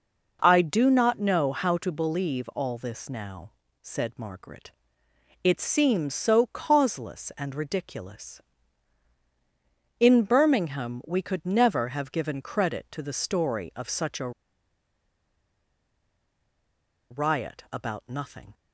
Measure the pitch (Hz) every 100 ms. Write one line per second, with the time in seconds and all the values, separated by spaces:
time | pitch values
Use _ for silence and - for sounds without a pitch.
0 | _ _ _ _ 175 180 165 214 262 262
1 | 240 - 202 180 139 135 185 175 185 151
2 | 160 165 180 131 123 - 135 120 123 113
3 | - 123 101 95 92 _ _ _ - -
4 | 117 - 110 92 - - - _ _ _
5 | _ _ _ _ 180 175 - - 294 202
6 | 147 - - 220 240 - - 294 269 -
7 | 107 - - - 143 135 151 190 - 120
8 | 92 107 - - _ _ _ _ _ _
9 | _ _ _ _ _ _ _ _ _ _
10 | 240 247 202 254 311 247 165 139 120 120
11 | - 180 - 185 180 208 240 151 120 139
12 | 135 160 156 135 - - 180 104 - -
13 | 143 - - 185 156 110 85 - 123 -
14 | 156 - 127 120 _ _ _ _ _ _
15 | _ _ _ _ _ _ _ _ _ _
16 | _ _ _ _ _ _ _ _ _ _
17 | _ 123 151 147 101 - - 131 117 107
18 | - 135 139 - 98 - _